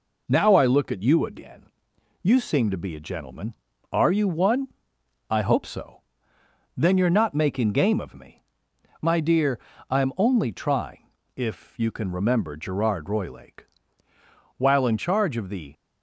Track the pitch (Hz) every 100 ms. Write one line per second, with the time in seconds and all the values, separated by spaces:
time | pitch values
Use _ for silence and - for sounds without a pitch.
0 | _ _ - 139 208 185 131 135 - 98
1 | 107 156 113 - 127 120 - _ _ _
2 | _ _ 175 247 - 147 110 92 90 78
3 | 76 87 67 65 107 - _ _ _ 101
4 | 131 202 202 160 190 254 269 _ _ _
5 | _ _ _ 110 101 262 - 92 - -
6 | _ _ _ _ _ _ _ - 160 190
7 | 180 185 220 151 151 - 110 107 196 214
8 | - - - _ _ _ _ _ _ _
9 | 160 170 156 165 147 123 - - - 135
10 | 135 - 226 247 131 - 147 135 69 -
11 | _ _ _ - 120 101 - - 113 -
12 | 98 90 104 123 78 76 92 95 110 92
13 | 78 104 85 64 60 - _ _ _ _
14 | _ _ _ _ _ _ 135 139 127 110
15 | - 202 196 117 95 95 71 67 _ _